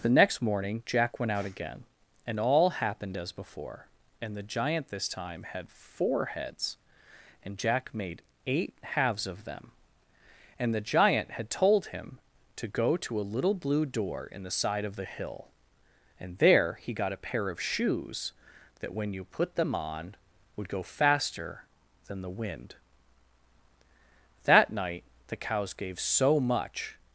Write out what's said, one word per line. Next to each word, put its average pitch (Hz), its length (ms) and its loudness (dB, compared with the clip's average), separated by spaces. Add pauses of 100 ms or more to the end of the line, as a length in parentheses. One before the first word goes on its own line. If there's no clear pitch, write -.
The - 80 2
next 156 320 6
morning 104 440 0
Jack 120 340 0
went 113 120 0
out 101 140 0
again, 92 380 -8 (420)
and 107 140 -4
all 143 320 4
happened 104 440 -4
as 87 160 -4
before, - 560 -12 (320)
and 107 160 -8
the 104 60 -6
giant 131 480 -2
this 98 180 -4
time 87 460 -8
had 90 160 -8
four - 640 -2
heads, - 440 -6 (680)
and 98 120 -6
Jack 120 360 0
made 95 300 -6 (240)
eight 135 340 -2
halves 123 460 0
of 95 180 -10
them. - 220 -12 (920)
And 120 140 2
the 110 80 0
giant 151 560 4
had 107 140 -6
told 202 360 4
him 87 320 -10 (380)
to 110 120 -6
go 120 260 2
to 117 240 -4
a 101 140 -4
little 170 220 2
blue 151 300 0
door 92 480 -4
in 98 100 -10
the 92 80 -8
side 104 340 0
of 101 100 -6
the 95 120 -6
hill, 65 400 -8 (720)
and 92 180 -8
there 127 420 6
he 120 120 -6
got 98 200 -2
a 95 40 -6
pair 104 320 -2
of 85 120 -6
shoes 127 680 -2 (500)
that - 140 -6
when 104 180 -2
you 95 120 -6
put - 320 -4
them 160 180 0
on 80 400 -4 (420)
would 104 140 -6
go 95 140 -2
faster 139 760 0 (460)
than 98 140 -6
the 92 100 -4
wind. 92 440 -6 (1700)
That 175 260 8
night 90 340 -4 (240)
the 113 80 -4
cows 104 360 -2
gave 95 280 -6
so 147 380 4
much 123 580 -2 (180)